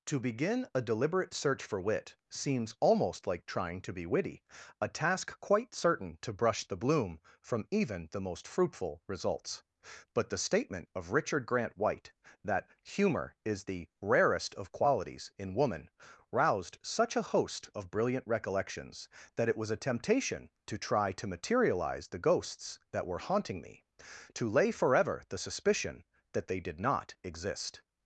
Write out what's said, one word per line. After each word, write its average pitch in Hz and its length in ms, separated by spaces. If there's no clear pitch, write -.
To 143 120
begin 143 540
a 131 80
deliberate 151 500
search - 320
for 101 160
wit 95 360
seems 120 480
almost 156 480
like 90 180
trying 92 380
to 107 100
be 87 140
witty: 143 340
a 214 60
task 180 540
quite 214 340
certain 95 460
to 113 120
brush 110 340
the 98 100
bloom 113 420
from - 300
even 107 400
the 101 120
most 92 260
fruitful 98 580
results. - 560
But 113 160
the 95 80
statement 143 560
of 90 160
Richard 143 340
Grant 120 320
White, 95 360
that 98 240
humor 131 540
is 107 200
the 90 240
"rarest 113 540
of 101 160
qualities 95 640
in 95 160
woman," 95 380
roused 120 500
such - 340
a 220 140
host - 460
of 101 160
brilliant 123 340
recollections 95 840
that 117 140
it 107 80
was 107 120
a 110 80
temptation 127 720
to 104 140
try 104 320
to 101 160
materialize 90 800
the 90 180
ghosts - 540
that 135 140
were 87 140
haunting 175 420
me; - 220
to 117 160
lay 160 220
forever 135 580
the 98 80
suspicion 95 680
that 107 160
they 95 120
did 85 200
not - 440
exist. 85 600